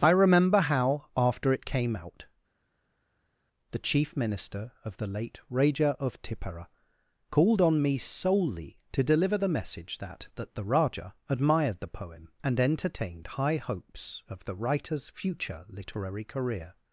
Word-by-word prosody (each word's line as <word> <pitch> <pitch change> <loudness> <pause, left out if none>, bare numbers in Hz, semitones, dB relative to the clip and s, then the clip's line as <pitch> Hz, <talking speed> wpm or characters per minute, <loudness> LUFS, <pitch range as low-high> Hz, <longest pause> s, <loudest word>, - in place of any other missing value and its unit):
I 155 - +10
remember 185 +2 +7
how, 145 -2 +1
after 125 +2 +3
it 130 - -2
came 120 -4 -1
out, 85 -4 -11 1.5
the - - -3
chief 145 +1 +2
minister 110 -2 -2
of 105 -5 -7
the 110 - -5
late 105 +4 -7
Raja 145 +3 +3
of 130 -3 -4
Tipperah 95 -6 -9 0.6
called 185 +8 +5
on 160 -4 +5
me 140 -1 +2
solely 160 - 0
to 135 - +2
deliver 165 +8 +3
the 195 -4 0
message 85 - -4
that - - -10
that - - -10
the 105 - -5
Raja 120 - +1
admired 140 - +2
the - - -7
poem 80 -5 -14
and 130 -3 0
entertained 125 - -1
high 145 +3 +1
hopes 95 - -7
of 95 - -12
the 100 - -6
writer's 145 - -2
future 185 -3 -5
literary 100 0 -8
career. 110 -9 -5
130 Hz, 145 wpm, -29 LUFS, 100-155 Hz, 1.5 s, I